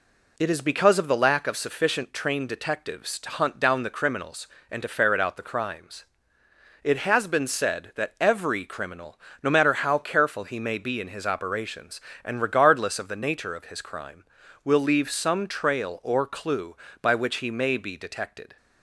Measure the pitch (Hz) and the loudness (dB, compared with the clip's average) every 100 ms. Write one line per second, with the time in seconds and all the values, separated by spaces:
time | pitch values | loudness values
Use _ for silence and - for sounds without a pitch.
0 | _ _ _ _ 160 156 143 139 196 190 | _ _ _ _ -2 0 0 6 6 6
1 | 156 120 127 143 135 110 120 - 160 - | 2 4 6 4 0 -6 -8 0 0 0
2 | 127 - 147 143 127 113 - 151 - - | -6 -6 -4 -4 -4 -6 -6 -6 -6 -10
3 | - - - - 147 - 131 131 113 - | -10 -10 -10 -2 -2 2 2 2 -2 -2
4 | 147 113 82 - - - _ 117 113 - | -2 -2 -8 -12 -16 -20 _ -8 -8 2
5 | 110 98 92 - - 120 107 85 87 - | 4 4 0 -2 -6 -4 -4 -8 -14 -20
6 | _ _ _ _ _ _ _ _ 139 135 | _ _ _ _ _ _ _ _ 0 0
7 | 185 226 196 160 147 - 123 87 - - | 4 2 2 -2 0 0 0 -2 -8 -6
8 | 107 _ 180 220 170 104 90 - 92 85 | -6 _ 2 2 -2 -4 -6 -8 -8 -8
9 | 82 _ - - 135 156 151 127 143 147 | -16 _ -20 -4 2 4 4 2 0 0
10 | - 156 151 - 98 117 113 110 117 123 | 2 2 2 -2 -8 -6 -4 -4 -4 -6
11 | 92 104 98 92 92 104 113 - 92 - | -8 -6 -4 -4 -4 -6 -6 -12 -14 -18
12 | - - - 120 113 131 147 139 104 - | -18 -14 -8 -2 2 6 8 8 2 -4
13 | 98 101 131 156 101 85 - 87 - 85 | -6 -4 -4 -4 -8 -10 -12 -14 -12 -12
14 | 71 82 _ _ - - 139 143 143 147 | -12 -18 _ _ -20 -10 2 4 6 2
15 | 139 - 165 180 196 - 151 139 95 90 | 2 -2 0 -2 -4 -2 0 0 -4 -6
16 | - 123 135 - 160 127 85 - - - | 0 0 0 -6 -4 -4 -4 -16 -20 -2
17 | 117 117 120 - 123 113 131 127 101 87 | 2 2 0 -2 -6 -2 -2 -2 -6 -12
18 | 90 - 104 - - - _ _ | -12 -8 -10 -10 -20 -20 _ _